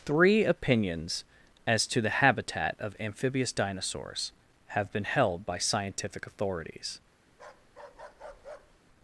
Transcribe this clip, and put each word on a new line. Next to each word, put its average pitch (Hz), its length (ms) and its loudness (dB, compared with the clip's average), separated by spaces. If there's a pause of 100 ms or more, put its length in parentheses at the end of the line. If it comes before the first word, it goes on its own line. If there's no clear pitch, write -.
Three 185 380 6
opinions 101 800 2 (440)
as 110 200 4
to 123 140 2
the 107 80 0
habitat 101 720 2
of 104 200 -6
Amphibious 127 520 -2
Dinosaurs 95 800 -4 (360)
have 104 240 -2
been 107 120 -2
held 104 420 0
by 90 140 -4
scientific - 680 -4
authorities. - 760 -6 (2000)